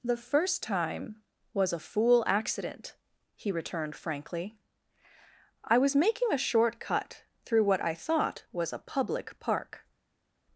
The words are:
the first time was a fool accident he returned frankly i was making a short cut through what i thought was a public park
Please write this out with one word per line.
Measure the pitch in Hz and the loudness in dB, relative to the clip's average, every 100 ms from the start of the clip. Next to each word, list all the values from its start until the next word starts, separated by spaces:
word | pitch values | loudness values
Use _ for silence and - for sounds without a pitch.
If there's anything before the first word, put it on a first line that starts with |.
the | 233 233 | -2 -4
first | - 285 370 - | 0 2 2 -4
time | - 190 160 165 190 214 _ _ _ | -2 -2 -2 -4 -8 -12 _ _ _
was | 202 185 | 0 0
a | 170 | -2
fool | - 208 233 240 | -2 0 6 4
accident | - 196 220 - 175 - - - _ _ _ | 4 0 0 -4 -6 -8 -16 -18 _ _ _
he | _ 208 | _ -4
returned | 170 160 165 151 | -4 -4 -6 -6
frankly | 151 175 180 - 170 196 - _ _ _ _ _ - - _ _ _ | -6 -6 -6 -6 -6 -6 -10 _ _ _ _ _ -20 -20 _ _ _
i | - 247 | 0 4
was | 269 | 4
making | 277 381 - 480 | 4 2 2 0
a | 285 | 0
short | - 226 226 - | 2 2 2 0
cut | - 180 - - _ _ | -2 -2 -2 -18 _ _
through | - 226 | 0 2
what | 202 190 | 4 2
i | 170 | 0
thought | 160 - 320 120 - _ | -4 -2 0 0 -4 _
was | 180 170 | -4 -4
a | 117 | -4
public | - 269 220 147 - - | -6 -4 -2 -4 -6 -8
park | - 185 - - _ _ _ _ _ _ _ | -4 -4 -4 -18 _ _ _ _ _ _ _